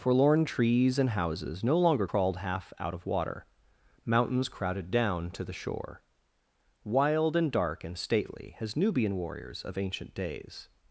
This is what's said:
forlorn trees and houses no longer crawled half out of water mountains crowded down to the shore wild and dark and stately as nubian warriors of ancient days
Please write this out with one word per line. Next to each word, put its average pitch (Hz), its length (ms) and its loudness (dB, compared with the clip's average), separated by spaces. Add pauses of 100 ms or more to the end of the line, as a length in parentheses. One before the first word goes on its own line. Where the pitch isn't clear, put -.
forlorn 143 440 6
trees 123 520 4
and 131 140 2
houses 85 520 -2
no 135 140 2
longer 156 300 2
crawled 95 340 0
half 92 420 -6
out 85 140 -4
of 87 140 -10
water 98 400 -2 (580)
mountains 123 420 2
crowded 92 440 -4
down 92 400 0
to - 120 -8
the 90 120 -8
shore - 480 -8 (840)
wild 151 500 2
and 165 160 2
dark 87 320 0
and 87 140 -8
stately - 640 -4
as 110 160 -6
nubian 139 400 2
warriors 73 480 -8
of 95 140 -6
ancient - 340 -6
days - 560 -8 (220)